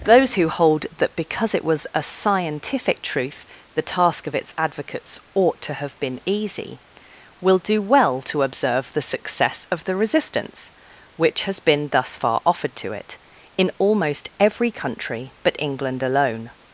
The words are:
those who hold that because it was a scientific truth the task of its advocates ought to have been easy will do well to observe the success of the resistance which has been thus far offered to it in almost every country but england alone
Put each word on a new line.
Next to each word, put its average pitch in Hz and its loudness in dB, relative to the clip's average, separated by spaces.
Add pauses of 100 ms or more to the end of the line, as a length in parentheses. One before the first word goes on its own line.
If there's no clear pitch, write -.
those 254 8
who 165 2
hold 156 4 (100)
that - 0
because - -2
it 185 0
was 156 0
a 160 0
scientific 185 -2
truth - -6 (300)
the 156 -2
task 175 0
of 151 -8
its - -6
advocates - -6 (160)
ought 185 2
to 147 -8
have 143 -8
been 127 -4
easy 202 -4 (600)
will 185 6
do 214 0
well 196 4
to 147 -2
observe 131 -2
the 151 0
success - -2
of 170 -4
the 190 -4
resistance - -2 (460)
which - 2
has 196 -4
been 147 2
thus - 0
far 120 0
offered - 0
to 104 -6
it - -12 (400)
in 185 2
almost 196 0 (100)
every 214 2
country 127 -8 (100)
but - 0
england 131 -4
alone 127 0 (220)